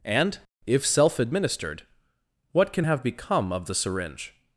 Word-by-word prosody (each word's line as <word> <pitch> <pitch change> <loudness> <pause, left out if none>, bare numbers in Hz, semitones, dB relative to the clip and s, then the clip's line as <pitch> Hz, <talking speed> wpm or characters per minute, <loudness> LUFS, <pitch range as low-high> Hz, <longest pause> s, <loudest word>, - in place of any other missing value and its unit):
And, 165 +9 +1 0.3
if 135 +5 +2
self 150 +1 +5
administered, 120 -2 -2 0.7
what 190 +4 +3
can 185 -4 0
have 155 -5 0
become 100 -6 -1
of 90 -1 -5
the 95 - -6
syringe? 90 -6 -3
130 Hz, 145 wpm, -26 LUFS, 95-160 Hz, 0.7 s, self